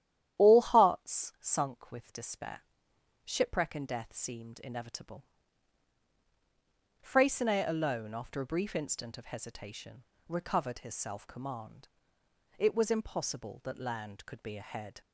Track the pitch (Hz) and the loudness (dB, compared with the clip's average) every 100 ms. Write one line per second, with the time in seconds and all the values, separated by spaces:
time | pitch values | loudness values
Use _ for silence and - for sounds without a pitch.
0 | _ _ _ - 208 226 - 233 190 - | _ _ _ 8 10 10 10 8 8 6
1 | - - - _ - - 139 123 - 120 | -8 -10 -10 _ -6 -2 -2 -4 -12 -12
2 | - - - - - - _ _ _ _ | -10 -12 -12 -12 -12 -12 _ _ _ _
3 | _ _ - - - - 165 151 139 120 | _ _ -10 0 0 2 -2 -4 -6 -6
4 | 113 - - 117 113 113 131 120 117 - | -6 -10 -8 -8 -12 -12 -8 -8 -8 -14
5 | - 101 - _ _ _ _ _ _ _ | -14 -16 -18 _ _ _ _ _ _ _
6 | _ _ _ _ _ _ _ _ _ _ | _ _ _ _ _ _ _ _ _ _
7 | - 269 277 - 233 202 - 160 151 120 | 2 4 4 4 2 2 0 0 0 -2
8 | 107 113 123 139 131 165 202 165 147 - | -4 -8 -8 -8 -4 -2 -2 -4 -4 -6
9 | 117 113 - 117 117 - 104 - 107 110 | -8 -12 -12 -10 -10 -12 -14 -12 -16 -18
10 | - _ - 170 170 185 135 120 120 - | -20 _ -6 -6 0 -2 -2 -10 -10 -10
11 | 113 101 - - 135 120 110 113 - _ | -8 -8 -10 -10 -6 -8 -10 -18 -20 _
12 | _ _ _ _ _ - 208 220 214 220 | _ _ _ _ _ 0 0 2 2 0
13 | - 175 - 127 104 120 131 - 127 113 | -2 -6 -4 -8 -10 -10 -10 -6 -6 -6
14 | 107 95 - 117 110 104 - 110 104 - | -8 -14 -14 -12 -10 -10 -8 -10 -10 -16
15 | _ | _